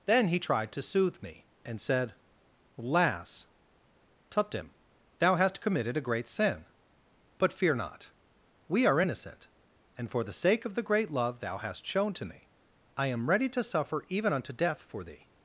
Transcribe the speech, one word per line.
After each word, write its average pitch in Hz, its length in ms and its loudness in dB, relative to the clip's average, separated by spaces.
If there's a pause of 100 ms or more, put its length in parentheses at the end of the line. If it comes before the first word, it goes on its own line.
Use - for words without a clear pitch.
Then 220 240 4
he 170 100 2
tried 110 340 0
to 143 80 -6
soothe 190 400 0
me, - 260 -14 (160)
and 113 180 -8
said, 127 360 0 (640)
'Lass! 123 720 0 (800)
Tuptim, - 460 -2 (440)
thou 180 160 4
hast 185 260 2
committed 131 360 0
a 151 40 0
great 120 260 -2
sin. 143 400 -2 (720)
But - 160 2
fear 165 220 2
not. - 380 -8 (540)
We 233 180 2
are 151 160 6
innocent; - 480 -4 (480)
and 117 160 -6
for 120 120 0
the 98 100 -6
sake 220 320 2
of 202 100 -6
the 240 60 -2
great 208 280 0
love 123 300 -2
thou 98 180 -6
hast 98 280 -8
shown - 280 0
to - 120 -8
me, - 240 -16 (480)
I 135 100 0
am 123 220 -2
ready 226 200 2
to 247 140 -2
suffer 190 460 -2
even 202 240 0
unto 135 180 -4
death 156 300 -2
for 98 220 -10
thee.' 78 260 -16 (140)